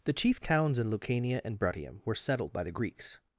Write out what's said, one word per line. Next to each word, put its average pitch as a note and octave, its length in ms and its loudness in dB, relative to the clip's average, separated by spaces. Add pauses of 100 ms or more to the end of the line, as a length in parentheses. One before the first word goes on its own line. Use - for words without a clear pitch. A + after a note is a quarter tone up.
The D3 80 2
chief B3 260 2
towns D#3 400 2
in A2+ 100 0
Lucania B2 540 0
and G#2+ 160 -6
Bruttium E2 460 -2
were A2 100 0
settled A2+ 400 -2
by F2 100 -2
the E2+ 80 -4
Greeks. - 480 -6 (180)